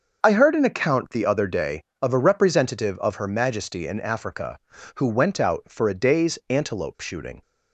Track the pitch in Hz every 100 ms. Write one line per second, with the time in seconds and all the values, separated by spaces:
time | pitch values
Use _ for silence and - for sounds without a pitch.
0 | _ _ 220 202 294 311 262 - 165 131
1 | - 117 104 104 98 87 73 76 _ _
2 | 131 127 151 202 190 156 127 110 107 92
3 | 107 - 101 104 127 107 - 92 76 101
4 | - 113 101 - 64 - _ - - -
5 | 131 110 175 190 104 80 _ - 110 95
6 | 127 160 165 - _ 131 151 104 71 -
7 | - 85 62 62 _ _ _